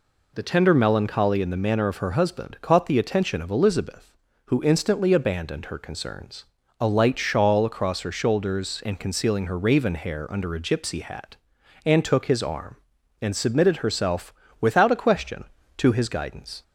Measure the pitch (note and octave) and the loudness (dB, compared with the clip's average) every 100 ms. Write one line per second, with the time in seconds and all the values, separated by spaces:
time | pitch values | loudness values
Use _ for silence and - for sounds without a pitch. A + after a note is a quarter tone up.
0 | _ _ _ - - F3 F#3 D#3 A2 A2 | _ _ _ -12 -2 2 6 6 6 4
1 | G#2 - G2+ G2+ F2+ F2+ G#2 A2 G#2 - | 2 2 2 2 0 -2 0 0 0 -2
2 | F#2+ G#2 F3 - - - - E3+ F3 B2+ | -2 0 -2 -4 -14 -14 2 2 4 0
3 | - F#3+ F#3 F2 E2 G#2 G#3 E3+ D#2 - | 0 -2 -2 -4 -4 0 2 0 -6 -14
4 | - _ _ _ _ B2+ D3+ D#3+ - G3+ | -20 _ _ _ _ 0 2 2 2 0
5 | F#3 F3+ A2+ F2+ D#2 D#2 - D#2+ - - | 2 2 2 -4 -6 -10 -10 -12 -10 -10
6 | B1+ G1+ - - _ _ _ _ A2+ G#2 | -10 -12 -16 -20 _ _ _ _ 0 4
7 | A#2+ C3 - - G#2 G#2 A2 - F#2+ F2+ | 2 2 -2 2 4 4 0 -2 -4 -4
8 | F2+ - A#2+ G#2+ G2 F#2+ F#2 - G#2+ F#2+ | -8 -2 0 0 -2 -4 -6 -8 -8 -6
9 | G2+ - A#2 G2+ F2+ F2+ G#2 C#3+ A#2 E2 | -6 -2 0 0 -2 -2 2 2 2 -4
10 | F#2 D2+ D2+ G2 F#2 E2 E2 D#3+ - E2 | -6 -8 -6 -6 -4 -6 -4 -4 -4 -10
11 | - - - - _ _ _ _ D#3+ D#3 | -10 -14 -14 -20 _ _ _ _ 2 2
12 | - C3+ - A#2+ D2 D2+ D2 - _ _ | 4 0 2 -2 -2 -8 -12 -20 _ _
13 | _ _ A2 G2+ B2+ B2 F3+ E3 A2+ - | _ _ -6 -2 -2 2 2 2 -4 -2
14 | F#2+ F2 - _ _ _ - - A3+ A#3+ | -2 -2 -6 _ _ _ 2 4 4 4
15 | - F#3+ - - - _ _ - C3+ A#2 | 2 0 -2 -12 -16 _ _ 2 2 2
16 | A2+ E2+ C#2+ - - - _ | -2 -4 -8 -12 -18 -20 _